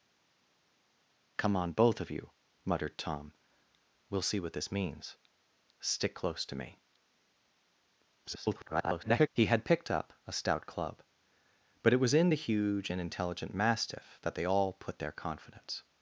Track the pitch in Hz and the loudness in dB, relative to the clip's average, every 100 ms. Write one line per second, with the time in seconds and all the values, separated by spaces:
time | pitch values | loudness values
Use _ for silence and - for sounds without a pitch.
0 | _ _ _ _ _ _ _ _ _ _ | _ _ _ _ _ _ _ _ _ _
1 | _ _ _ - 104 95 87 82 117 110 | _ _ _ -2 2 2 0 4 4 4
2 | 87 76 - _ _ _ - 82 76 - | -4 -6 -10 _ _ _ -2 0 -2 -6
3 | - 76 73 _ _ _ _ _ _ _ | -6 -6 -8 _ _ _ _ _ _ _
4 | _ 101 - 104 85 110 - 101 90 76 | _ -4 -2 -2 -2 -6 -4 -2 -2 -6
5 | - - _ _ _ _ _ _ - - | -14 -18 _ _ _ _ _ _ -6 -2
6 | 101 - 90 80 - 67 64 - _ _ | -2 -2 -4 -4 -8 -8 -10 -14 _ _
7 | _ _ _ _ _ _ _ _ _ _ | _ _ _ _ _ _ _ _ _ _
8 | _ _ - - - - - 78 - 87 | _ _ -14 -4 -4 -4 -4 -4 -2 -2
9 | 107 110 156 - 98 113 - 170 - 85 | 2 4 4 4 4 4 4 2 2 -2
10 | - - - - - 80 - - 80 - | -2 -14 -10 -6 0 0 -2 -6 -6 -8
11 | - _ _ _ _ _ _ _ 117 127 | -20 _ _ _ _ _ _ _ 4 6
12 | 127 147 175 156 - 107 104 101 98 90 | 4 4 4 2 2 2 2 0 -2 -4
13 | 87 - 90 87 90 90 110 113 - - | -4 -2 -4 -4 -6 0 2 2 -4 -8
14 | - - 82 - 85 98 98 - - - | -14 -6 -6 -2 0 2 2 -2 -10 -6
15 | 76 - 82 78 - - - - _ _ | -6 -6 -8 -8 -12 -18 -12 -12 _ _